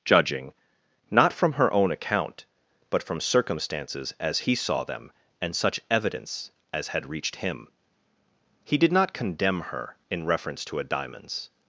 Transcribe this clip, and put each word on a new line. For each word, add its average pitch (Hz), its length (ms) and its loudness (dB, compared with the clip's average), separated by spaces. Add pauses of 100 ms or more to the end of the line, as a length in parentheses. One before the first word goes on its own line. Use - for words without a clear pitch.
Judging, 71 480 4 (560)
not 135 240 6
from 160 200 2
her 135 180 4
own 98 200 4
account, - 540 -2 (440)
but - 140 0
from 82 160 -4
circumstances 76 1000 -2
as 80 200 -2
he 123 160 0
saw - 280 -2
them 58 280 -10 (300)
and 85 140 -4
such - 240 0 (100)
evidence - 640 -4 (220)
as 76 160 -4
had 76 200 -4
reached 78 280 -8
him, 62 300 -6 (960)
he - 140 0
did 156 140 6
not 185 220 2
condemn 95 480 0
her 60 340 -10 (140)
in 85 160 -4
reference 82 400 -2
to - 140 -6
a 69 60 -2
diamonds. 65 640 -8 (180)